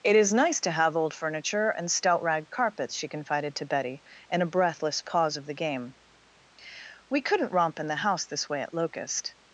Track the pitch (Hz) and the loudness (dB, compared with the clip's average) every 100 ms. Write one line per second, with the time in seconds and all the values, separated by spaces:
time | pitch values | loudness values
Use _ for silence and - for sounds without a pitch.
0 | - 214 202 226 320 311 180 160 160 160 | 6 6 6 4 2 2 -2 2 2 2
1 | 156 - 160 156 - 208 214 - 175 - | -2 -2 -4 -4 -2 0 0 0 -2 0
2 | 185 170 170 156 156 - 233 - 127 - | 2 2 2 0 -2 -2 -2 -2 -6 -6
3 | 131 151 143 147 147 143 147 143 127 131 | -8 -8 -2 -2 -2 -6 -2 -2 -2 -8
4 | - - - 175 170 180 175 156 156 - | -16 -20 -4 0 2 2 2 2 -2 -4
5 | - 175 160 147 139 147 160 135 123 - | -2 2 2 -2 -8 -4 -4 -4 -8 -14
6 | _ _ _ _ _ - - - - - | _ _ _ _ _ -20 -20 -18 -18 -20
7 | _ 285 - 415 254 180 165 160 156 151 | _ -2 2 0 2 2 2 0 -4 0
8 | 208 180 - 147 - 143 120 170 165 - | 0 0 -4 -6 -4 -4 -4 -2 -2 -4
9 | - - - - _ | -6 -6 -6 -14 _